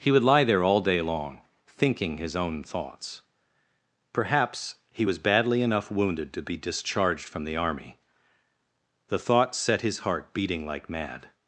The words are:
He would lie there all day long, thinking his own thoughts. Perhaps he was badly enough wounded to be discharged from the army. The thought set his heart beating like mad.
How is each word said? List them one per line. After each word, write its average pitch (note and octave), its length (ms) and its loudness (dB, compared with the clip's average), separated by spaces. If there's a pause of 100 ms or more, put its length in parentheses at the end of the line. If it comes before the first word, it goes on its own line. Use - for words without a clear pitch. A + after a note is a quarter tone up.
He - 80 2
would C3+ 140 6
lie C#3 200 6
there G#2 200 4
all G2 180 6
day F#2 220 2
long, D2+ 380 -4 (260)
thinking G2+ 500 -2
his D#2+ 180 -6
own E2 280 -4
thoughts. - 580 -10 (920)
Perhaps - 640 -2 (140)
he A2+ 140 -2
was F#2 160 0
badly A#2 420 2
enough A2 300 0
wounded F#2 440 0
to D#2+ 80 -6
be E2+ 140 -6
discharged F2 680 -2
from E2 180 -8
the D#2+ 140 -4
army. E2 420 -4 (1080)
The G2 100 0
thought B2 380 2
set A2 240 0
his G#2 260 -2
heart E2+ 260 -4
beating F2+ 320 -4
like D2 240 -8
mad. C#2+ 420 -8 (160)